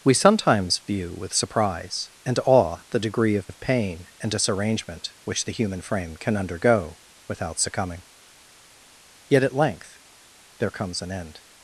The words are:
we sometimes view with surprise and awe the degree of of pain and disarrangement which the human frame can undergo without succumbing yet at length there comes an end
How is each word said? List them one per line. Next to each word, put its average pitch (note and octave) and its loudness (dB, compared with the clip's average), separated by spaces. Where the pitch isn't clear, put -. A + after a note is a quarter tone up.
we C3+ 8
sometimes A#2+ 4
view F2+ -4
with F2+ -10
surprise F2+ -2
and B2 0
awe G2 4
the A#2+ 0
degree A2 2
of G2+ -4
of - -16
pain F#2+ -2
and G#2+ -4
disarrangement G#2 -4
which - -4
the G#2 -6
human F#2+ -4
frame F2 -6
can A2+ -2
undergo F2+ 0
without F2 -6
succumbing F2+ -4
yet C3+ 6
at C3 -2
length B2+ -2
there G2+ -2
comes F2+ -6
an F#2 -10
end E2+ -12